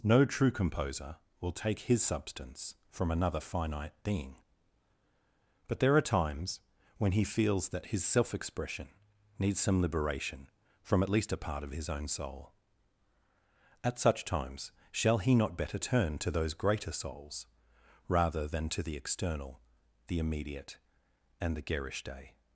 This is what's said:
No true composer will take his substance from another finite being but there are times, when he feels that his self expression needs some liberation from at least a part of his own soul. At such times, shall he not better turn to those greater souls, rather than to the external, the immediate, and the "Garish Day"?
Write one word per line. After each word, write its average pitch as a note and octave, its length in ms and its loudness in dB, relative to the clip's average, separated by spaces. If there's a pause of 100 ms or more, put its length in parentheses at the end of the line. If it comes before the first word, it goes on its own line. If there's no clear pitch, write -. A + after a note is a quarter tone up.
No A#2+ 220 8
true C3+ 240 4
composer D2 680 -2 (240)
will F2 100 -2
take G#2+ 300 -2
his A#2 200 2
substance - 720 -6 (160)
from F2 220 -2
another E2 280 2
finite D2+ 540 -4 (100)
being D2 320 -4 (1300)
but - 120 -4
there C3+ 160 6
are D3+ 60 8
times, E2 580 0 (380)
when G2+ 160 2
he G#2 100 4
feels G2+ 460 0
that - 260 -4
his F#2+ 80 -2
self - 300 2
expression - 560 -8 (500)
needs G2 180 2
some F#2+ 240 2
liberation D2+ 680 -2 (340)
from F#2 180 4
at F#2+ 60 2
least G#2+ 240 0
a F#2 60 0
part D2 260 -6
of C#2+ 80 -8
his D2 160 -6
own D2 220 -4
soul. C2+ 420 -8 (1300)
At B2 160 0
such - 280 4
times, C2+ 480 -4 (180)
shall A2 280 4
he B2 140 4
not G#2+ 220 4
better D#2+ 240 -4
turn F2 380 0
to - 140 -2
those D#2+ 220 0
greater G2+ 380 0
souls, C#2+ 560 -10 (640)
rather D#2+ 400 2
than D#2+ 180 -2
to E2+ 160 -2
the D#2+ 140 -4
external, C#2+ 640 -4 (460)
the F2 120 0
immediate, D2 580 -4 (640)
and E2 160 -2
the D#2 60 -6
"Garish C#2 420 -4
Day"? C2+ 320 -12 (200)